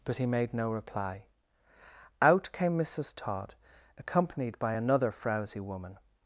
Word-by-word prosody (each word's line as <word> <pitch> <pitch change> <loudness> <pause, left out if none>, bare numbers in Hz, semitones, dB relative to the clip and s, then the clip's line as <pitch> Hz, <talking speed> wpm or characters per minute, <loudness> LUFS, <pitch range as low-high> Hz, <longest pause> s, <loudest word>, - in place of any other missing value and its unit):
But 125 -2 -3
he 130 - 0
made 120 0 0
no 115 -1 -1
reply. 100 -3 -6 1.0
Out 185 +3 +7
came 175 -2 +1
Missus 155 -2 0
Todd, 100 -3 -6 0.4
accompanied 155 - -1
by 115 -1 -1
another 125 +2 +3
frowsy 105 -2 -3
woman. 95 -1 -10
115 Hz, 135 wpm, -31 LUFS, 105-135 Hz, 1.0 s, Out